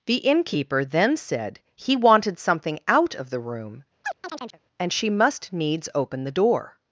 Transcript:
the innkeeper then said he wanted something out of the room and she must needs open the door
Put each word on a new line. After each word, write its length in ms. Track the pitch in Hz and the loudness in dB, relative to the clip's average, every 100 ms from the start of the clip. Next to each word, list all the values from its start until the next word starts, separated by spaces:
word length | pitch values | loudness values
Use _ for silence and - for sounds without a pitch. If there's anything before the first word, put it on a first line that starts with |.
| - | -2
the 100 | 240 | -2
innkeeper 640 | - 311 - 160 139 135 | 2 0 0 -4 -2 -2
then 320 | 135 156 214 | 0 0 2
said 440 | 302 - 127 104 - _ | 0 -2 -6 -6 -12 _
he 200 | _ - | _ -2
wanted 440 | 269 226 214 208 175 | 4 6 6 4 -4
something 400 | - 165 165 151 - | 0 0 -2 -4 2
out 260 | 254 339 | 2 2
of 140 | - 127 | -4 -8
the 100 | 127 | -8
room 440 | 120 117 110 117 - _ - - 359 302 233 165 _ _ | -6 -10 -10 -16 -20 _ -14 -14 -14 -12 -14 -16 _ _
and 140 | 180 | -4
she 180 | - 220 | -2 -2
must 420 | 208 247 - - | 4 2 2 -8
needs 380 | 180 151 160 - | -4 -2 -2 -2
open 300 | 147 131 131 | -4 -2 -4
the 80 | 135 | -4
door 460 | 135 220 160 - _ _ | 2 2 2 -4 _ _